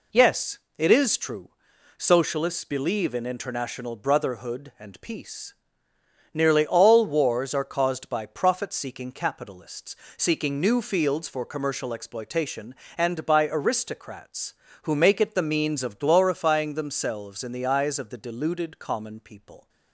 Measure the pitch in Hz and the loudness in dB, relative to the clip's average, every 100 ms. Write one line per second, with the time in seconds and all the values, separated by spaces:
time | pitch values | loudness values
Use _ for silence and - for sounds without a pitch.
0 | _ 220 233 - - - _ - 160 254 | _ 4 4 4 -8 -12 _ -2 4 6
1 | 269 - - 107 87 _ _ _ _ _ | 4 -2 -6 -10 -12 _ _ _ _ _
2 | - 175 160 160 170 - - 139 147 208 | 4 4 6 -2 -4 -6 -6 -4 -2 0
3 | 165 120 120 123 135 120 120 - 120 113 | -2 -2 -6 -6 -6 -6 -6 -6 -8 -6
4 | 127 147 147 113 123 123 139 _ 104 95 | 0 2 0 -6 -8 -10 -12 _ -18 -16
5 | - 214 101 - - _ _ _ _ _ | -12 -12 -12 -16 -18 _ _ _ _ _
6 | _ _ _ 156 160 151 151 175 208 233 | _ _ _ 2 4 4 4 6 8 8
7 | 202 147 131 120 135 143 135 - 135 131 | 4 2 2 2 -2 -4 -4 0 0 -2
8 | - 117 110 - 185 175 196 - 135 - | -6 -6 -6 0 0 0 -6 -6 -8 -8
9 | 127 - 170 - 120 90 - - - - | -12 -4 -6 -6 -14 -14 -16 -18 -16 -18
10 | - - - 160 143 143 185 247 220 190 | -20 -4 -2 0 0 0 0 0 0 0
11 | 147 151 165 135 120 143 139 131 127 113 | 2 0 -4 -8 -6 -4 -4 -4 -6 -8
12 | - 117 107 165 147 - 107 - - - | -8 -10 -4 -4 -4 -8 -12 -16 -16 -4
13 | 170 170 156 156 151 151 170 262 - - | -2 -2 2 2 4 0 0 -2 -6 -10
14 | - 95 - - - _ _ - - 147 | -12 -16 -14 -12 -12 _ _ -10 -4 4
15 | 180 202 214 - 156 151 151 147 123 101 | 4 4 0 0 -2 0 0 -2 -6 -4
16 | 143 175 185 170 165 156 151 147 147 - | 4 4 4 0 0 0 0 -6 -6 -4
17 | 127 107 101 98 123 123 127 139 143 143 | -4 -4 -10 -10 -8 -4 0 0 0 -4
18 | 110 113 120 117 156 170 165 - - 113 | -8 -10 -10 -4 -4 -2 -8 -10 -6 -6
19 | 107 107 - 101 - 80 _ _ _ | -6 -14 -16 -20 -20 -20 _ _ _